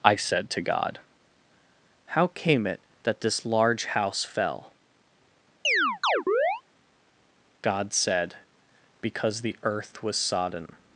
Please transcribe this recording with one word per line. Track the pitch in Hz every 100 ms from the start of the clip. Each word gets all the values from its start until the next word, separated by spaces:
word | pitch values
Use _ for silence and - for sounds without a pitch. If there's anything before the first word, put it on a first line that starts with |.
I | 110
said | 104 - 90 110
to | -
God," | 85 82 - - - _ _ _ _ _ _ _ _ _ -
How | 156 175
came | - 170 139 101
it | - _ _
that | - 107
this | 113 -
large | 117 110 113 113
house | - 113 98 - -
fell?" | - 90 58 - _ _ _ _ _ _ _ _ _ - - 807 855 906 539 359 453 640 906 _ _ _ _ _ _ _ _ _ _
God | 110 98 101
said," | - - 90 87 - - _ _ _ _ _
Because | 110 - 113 110
the | 113 -
earth | 113 107 - -
was | 110 101
sodden." | - 95 90 87 82 - _